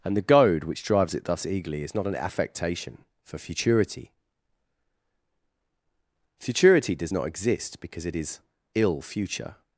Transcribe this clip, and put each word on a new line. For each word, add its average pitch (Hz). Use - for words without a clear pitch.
And 98
the 104
goad 101
which 80
drives 95
it -
thus 87
eagerly 82
is 71
not 98
an 98
affectation 85
for -
futurity -
Futurity 156
does 82
not 80
exist, 98
because 80
it 82
is 78
ill 92
future. -